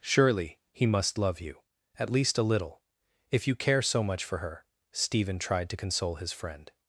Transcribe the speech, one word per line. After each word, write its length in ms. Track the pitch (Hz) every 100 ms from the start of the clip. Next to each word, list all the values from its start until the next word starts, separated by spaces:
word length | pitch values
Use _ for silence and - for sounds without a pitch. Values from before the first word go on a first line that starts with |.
"Surely 580 | - - 135 104 82 - _
he 140 | -
must 320 | 120 101 92 -
love 220 | 98 87
you, 220 | 78 - _ _ _ -
at 120 | 117
least 280 | 127 131 -
a 60 |
little, 380 | 110 107 80 - _ _ _ _ _
if 180 | 123 -
you 80 |
care 260 | 127 - 135
so 220 | - 123
much 220 | 104 92
for 140 | - 92
her," 260 | 82 80 _ _ _
Stephen 480 | - - 113 98 92
tried 300 | - 92 90
to 80 | -
console 400 | 98 - 90 80
his 160 | 87
friend. 400 | - 90 76 76 _